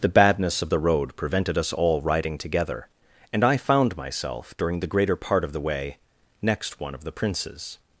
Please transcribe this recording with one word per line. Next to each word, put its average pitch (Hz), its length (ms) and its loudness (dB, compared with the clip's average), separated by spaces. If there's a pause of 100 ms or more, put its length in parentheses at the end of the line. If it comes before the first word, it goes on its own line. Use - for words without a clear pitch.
The 104 80 2
badness 98 540 6
of 82 60 -6
the 82 100 2
road 76 360 2
prevented 82 440 -2
us 80 120 -2
all 82 300 2
riding 78 380 -2
together, 80 480 -4 (440)
and 107 120 2
I 131 140 4
found 131 380 2
myself, 67 640 -8
during 87 220 0
the 87 80 -2
greater 98 280 2
part 92 280 0
of 76 100 -6
the 76 80 -4
way, 69 360 -4 (440)
next - 380 -2
one 71 160 -6
of 71 80 -14
the 80 80 -6
princes. - 640 -6 (240)